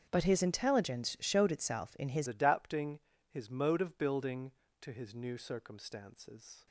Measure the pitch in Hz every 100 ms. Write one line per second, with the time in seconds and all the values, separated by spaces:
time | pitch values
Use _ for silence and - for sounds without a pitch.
0 | _ 180 170 190 180 - 254 269 165 123
1 | 120 - - 202 202 151 - 113 - -
2 | 143 147 135 107 143 156 - 156 147 147
3 | _ _ _ 143 113 127 143 170 185 -
4 | 143 139 135 127 131 _ _ _ - 120
5 | 113 117 123 123 - 120 - 107 - 107
6 | 101 110 - 117 - - _